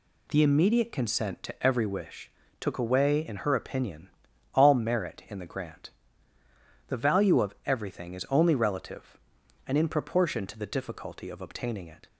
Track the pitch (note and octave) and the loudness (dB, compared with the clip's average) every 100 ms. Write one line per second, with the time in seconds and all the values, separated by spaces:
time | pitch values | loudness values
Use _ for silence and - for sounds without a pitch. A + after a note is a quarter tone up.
0 | _ _ _ D3 D3+ C#3+ F#3+ A#3+ A#3 - | _ _ _ 4 4 4 4 2 0 -2
1 | A#2 - G#2 - - - C3 B2 G#2+ F#2+ | -2 -2 -4 -6 -12 -2 0 2 0 -2
2 | E2 - - _ _ _ - - A#2 B2+ | -6 -14 -18 _ _ _ -4 -2 0 2
3 | C#3+ D3 D#3 G2+ D3 C3 - C3+ A#2 D#2 | 2 0 -2 -6 -2 -2 -2 -4 -4 -6
4 | E2+ _ _ _ _ - C#3+ C3 A2 A#2 | -16 _ _ _ _ 6 6 6 2 -2
5 | F2 - - G2+ F2 G2 E2 D#2 - _ | -4 -10 -12 -10 -6 -6 -8 -12 -20 _
6 | _ _ _ _ _ _ _ _ _ A#2+ | _ _ _ _ _ _ _ _ _ -2
7 | C#3+ F3 G#3 C#3+ G2+ - - B2+ G2+ - | 2 4 4 4 2 -4 -4 -4 -4 -8
8 | F2 F2+ - C#3 E3+ C3+ A2 F#2+ - F2+ | -10 -10 0 4 4 4 0 -2 -8 -12
9 | - - _ _ _ _ - C#3+ D#3+ D#3 | -14 -20 _ _ _ _ -2 0 2 0
10 | - F3+ F3 A2+ F#2+ G#2+ G#2+ - - - | 0 0 0 -2 -6 -6 -4 -4 -6 -10
11 | F2 F2 F#2 F2+ F2+ - A#2+ G#2+ E2+ D#2 | -10 -10 -10 -10 -10 -6 -6 -6 -8 -16
12 | - | -20